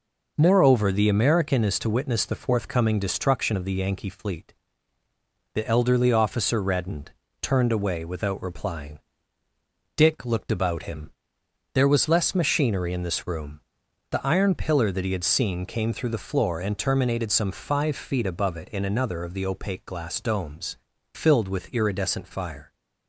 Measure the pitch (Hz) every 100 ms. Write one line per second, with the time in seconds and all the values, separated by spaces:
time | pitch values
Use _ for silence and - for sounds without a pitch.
0 | _ _ _ - 165 196 143 123 101 98
1 | 104 101 123 170 156 131 107 - 113 110
2 | 139 113 - 107 - 120 - 127 113 107
3 | 92 - - 127 - 98 92 92 95 95
4 | 98 - 104 85 - _ _ _ _ _
5 | _ _ _ _ _ - 107 120 120 127
6 | 123 113 110 120 - 113 95 90 87 76
7 | 71 _ _ _ - 135 120 110 98 85
8 | 82 90 101 90 92 - 98 85 71 76
9 | _ _ _ _ _ _ _ _ _ -
10 | 156 156 120 113 - 98 92 85 - 78
11 | 76 _ _ _ _ _ _ 131 139 143
12 | - 170 - 185 151 - 127 95 87 90
13 | 87 - - 82 73 73 _ _ _ _
14 | _ 131 139 175 202 160 - 151 107 92
15 | 92 92 - - 110 90 90 117 110 117
16 | 120 110 - 143 101 82 95 104 139 135
17 | 123 117 110 - 101 - - 143 156 147
18 | - 135 98 90 98 82 - 101 98 104
19 | 123 85 87 95 95 95 - 92 - 87
20 | 85 - 117 104 78 76 - - _ _
21 | _ - 160 131 98 95 - 123 107 95
22 | 95 - - - 87 71 - _ _ _